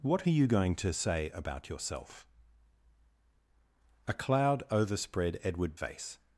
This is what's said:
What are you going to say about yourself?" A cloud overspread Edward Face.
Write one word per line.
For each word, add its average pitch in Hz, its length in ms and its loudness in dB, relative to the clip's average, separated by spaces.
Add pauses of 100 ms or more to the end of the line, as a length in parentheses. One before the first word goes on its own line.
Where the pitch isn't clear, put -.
What 160 240 0
are 175 60 6
you 147 160 6
going 95 300 4
to 92 160 0
say 80 360 -2
about 71 400 -10
yourself?" - 580 -10 (1800)
A 107 60 -2
cloud 139 580 2
overspread 98 720 0
Edward 87 320 -2
Face. - 440 -10 (200)